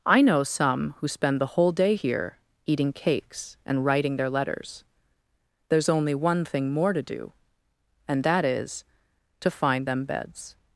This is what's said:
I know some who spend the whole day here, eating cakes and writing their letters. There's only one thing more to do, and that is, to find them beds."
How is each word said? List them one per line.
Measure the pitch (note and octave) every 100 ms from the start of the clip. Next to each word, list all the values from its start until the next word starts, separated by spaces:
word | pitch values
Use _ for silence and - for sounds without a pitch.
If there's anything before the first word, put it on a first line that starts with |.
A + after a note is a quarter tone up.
I | - A3
know | C#4+ D3+
some | C#3 - C#3+ C3 D3 -
who | D3
spend | - C#3+ C#3
the | C3+ -
whole | F3
day | E3 F#3+
here, | G#3+ B2+ A#2+ F2 - _ _ -
eating | C#3+ C#3+
cakes | - - C3 _ - - - -
and | C3+
writing | C#3 C#3 C#3+ C3+
their | C3+
letters. | C3+ C#3 - - - _ _ _ _ _ _ _ _ _
There's | D#3+ D3+
only | D#3+ D3+
one | C#3 E3+ F3 D#3+
thing | C#3+ C3+
more | D3 F#3+
to | F3
do, | - - A1+ _ _ _ _ _ _ _ -
and | C#3
that | D3+ F3+ C#3+
is, | A#2+ A#2 - _ _ _ _ _ _
to | F3+
find | - C#3+ C3
them | C3+ C3
beds." | C#3 - - - - - _